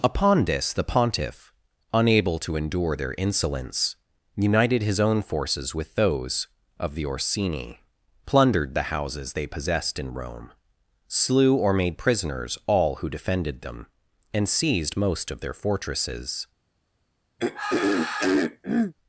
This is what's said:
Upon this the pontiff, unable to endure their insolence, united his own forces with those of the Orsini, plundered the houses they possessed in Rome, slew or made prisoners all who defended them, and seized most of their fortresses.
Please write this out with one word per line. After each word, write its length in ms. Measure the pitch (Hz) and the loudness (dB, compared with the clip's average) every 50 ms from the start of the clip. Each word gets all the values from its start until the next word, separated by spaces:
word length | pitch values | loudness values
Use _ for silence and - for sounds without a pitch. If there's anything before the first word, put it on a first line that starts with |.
| - | 2
Upon 420 | 127 - - 196 202 202 175 101 | 2 2 4 4 4 4 4 4
this 280 | 80 76 67 - - - | 2 0 0 -2 -2 -4
the 100 | - - | -4 -4
pontiff, 680 | - - 123 120 117 - - 73 58 - - - - _ _ _ _ _ _ _ _ - | 0 2 2 2 2 0 -2 -4 -6 -6 -12 -20 -20 _ _ _ _ _ _ _ _ 2
unable 460 | 113 113 117 110 110 92 90 82 82 | 2 4 6 6 4 4 2 -2 -2
to 160 | - - 80 | -2 -2 -2
endure 400 | 78 78 76 - 90 87 80 76 | -2 -2 -2 -2 0 0 0 0
their 180 | 73 69 65 - - | -2 -4 -6 -4 -2
insolence, 800 | 95 101 101 - - 76 71 65 62 62 - - - - - _ _ _ _ _ _ _ _ | -2 0 0 0 0 0 -2 -4 -6 -6 -4 -4 -4 -4 -4 _ _ _ _ _ _ _ _
united 460 | 101 101 104 104 110 120 120 127 117 | 0 2 4 6 4 4 4 2 2
his 180 | 104 107 98 98 | 2 0 2 2
own 220 | 104 110 110 107 | 2 4 2 0
forces 540 | 101 - - 76 67 - - - 67 69 - | 0 -2 -4 -4 -2 -2 -4 -4 -4 -6 -4
with 180 | 80 78 - _ | -6 -6 -4 _
those 540 | - 110 95 73 65 64 64 - - - _ _ _ _ _ _ - | 2 2 2 2 0 -2 -4 -4 -6 -6 _ _ _ _ _ _ -6
of 160 | - 80 71 | -6 -6 -4
the 100 | 80 76 | -4 -4
Orsini, 760 | 69 67 69 - - - 107 101 92 78 67 60 58 - _ _ _ _ _ _ _ _ _ _ | -4 -4 -4 -4 -4 -2 -2 -2 -2 -2 -4 -6 -10 -14 _ _ _ _ _ _ _ _ _ _
plundered 480 | - - 139 135 131 104 85 73 65 - | 4 6 6 6 6 4 2 0 0 -2
the 160 | 73 69 - | -4 -2 -2
houses 440 | 78 78 73 69 67 73 67 62 - | -4 -4 -4 -4 -6 -8 -10 -6 -6
they 120 | 80 76 | -6 -6
possessed 540 | 71 - 82 71 87 85 78 - - - - | -4 -6 -6 -2 0 -2 0 -2 -4 -6 -4
in 160 | 69 65 62 | -8 -6 -6
Rome, 380 | 64 62 60 58 57 58 58 - _ _ _ _ _ _ _ _ _ _ | -8 -8 -8 -10 -12 -16 -18 -20 _ _ _ _ _ _ _ _ _ _
slew 460 | _ - - - - 127 135 135 131 135 | _ -4 -2 0 4 4 6 6 6 6
or 160 | 135 95 101 | 4 4 2
made 280 | 98 95 90 90 80 - | 2 4 2 0 -2 0
prisoners 600 | - 123 123 101 - 78 69 64 60 58 - - _ | 0 0 2 2 -2 -4 -4 -6 -6 -8 -8 -6 _
all 300 | - 104 95 82 73 67 | 2 2 4 4 2 0
who 140 | - - 76 | -2 -4 -6
defended 500 | 71 73 - - 92 92 85 76 69 65 | -6 -4 -2 -2 0 0 0 -2 -6 -6
them, 280 | - 67 60 57 - _ _ _ _ _ _ _ _ _ | -10 -10 -10 -10 -16 _ _ _ _ _ _ _ _ _
and 160 | - 107 104 98 | -2 -2 0 0
seized 480 | - - 165 160 120 90 78 73 - | 0 0 0 0 0 0 -2 -2 -2
most 340 | 98 101 98 82 - - - | 0 0 0 0 -2 -4 -8
of 120 | 73 65 | -8 -8
their 120 | 78 67 62 | -8 -8 -8
fortresses. 920 | - - 101 104 - - - 69 - - - 62 60 62 - - - - _ _ _ _ _ _ _ _ _ _ _ _ _ _ _ _ _ _ _ 113 - - - - - 120 120 107 101 101 87 80 80 - - 95 95 95 95 87 78 - _ - - - 240 226 185 - _ _ | -4 -2 -2 -2 -2 -2 -4 -4 -4 -4 -6 -6 -8 -8 -8 -8 -10 -10 _ _ _ _ _ _ _ _ _ _ _ _ _ _ _ _ _ _ _ -4 -4 -4 -6 -4 -2 -2 0 2 2 2 0 0 -2 -4 -2 0 2 2 2 2 0 -4 _ -6 -2 0 0 0 0 -4 _ _